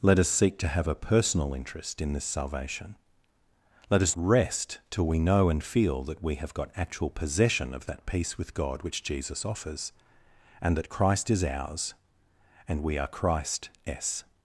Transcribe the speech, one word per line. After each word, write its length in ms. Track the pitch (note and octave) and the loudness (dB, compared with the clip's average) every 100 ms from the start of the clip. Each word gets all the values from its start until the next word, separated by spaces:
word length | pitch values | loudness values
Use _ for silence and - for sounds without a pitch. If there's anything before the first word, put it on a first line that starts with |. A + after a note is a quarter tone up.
Let 140 | G2 F#2+ | 8 8
us 120 | F2 | 6
seek 280 | - G2 - | 4 2 2
to 80 | E2+ | 0
have 200 | F2 D#2+ | 0 0
a 80 | |
personal 580 | D2 - A2+ - F2 C#2+ | -2 2 4 4 0 0
interest 480 | C2+ C2 E2 - - | -4 -8 -10 -12 -6
in 120 | D2+ | -4
this 120 | C#2+ | -2
salvation. 720 | - - C#2 C#2+ C2+ - - G#2 _ _ _ _ _ _ _ _ - | -4 -4 -4 -6 -6 -10 -12 -18 _ _ _ _ _ _ _ _ 2
Let 100 | G2+ | 4
us 140 | F2+ E2+ | 4 2
rest 640 | F2 B2 F2+ - - - _ | 4 4 4 -4 -8 -12 _
till 160 | - D#2+ | -2 2
we 140 | D#2+ | 2
know 280 | E2 G2 F2+ | 4 6 4
and 140 | D#2 | 2
feel 400 | - B2 G2+ C2 | 0 2 2 0
that 200 | C2+ D#2 | -6 -6
we 120 | D#2+ C#2 | -4 -4
have 180 | D2 | -6
got 180 | - C#2+ - | -8 -8 -6
actual 360 | E2+ - D2+ | -8 -4 -6
possession 600 | - D#2+ D2+ A#2+ G2+ C2 | -4 -4 2 2 2 -4
of 140 | C2 - | -8 -10
that 180 | - | -10
peace 320 | - F2+ E2+ - | -4 -2 -2 -6
with 200 | E2 - | -8 -4
God 260 | C#2+ C2+ | -4 -4
which 220 | E2+ - | -8 -8
Jesus 420 | - C#2+ - - G#2 | -6 -6 -6 -8 -6
offers, 460 | G#2+ - D2+ - _ _ _ _ _ _ - | -8 -8 -10 -12 _ _ _ _ _ _ -4
and 160 | E2 D#2 | 0 0
that 140 | - | -2
Christ 400 | - G2 G2 - | 2 2 2 0
is 140 | G#2 | 0
ours, 500 | E2 C2+ C#2+ D#2+ - - _ _ _ _ _ _ - | 0 -2 -8 -8 -10 -12 _ _ _ _ _ _ -4
and 140 | D2+ | -2
we 160 | D#2 D2 | 0 -2
are 100 | C2+ | -4
Christ 640 | - F#2 D#2+ C#2 - - _ - | 0 0 0 -2 -8 -10 _ -10
s. 400 | C2+ - - - _ | -6 -6 -8 -12 _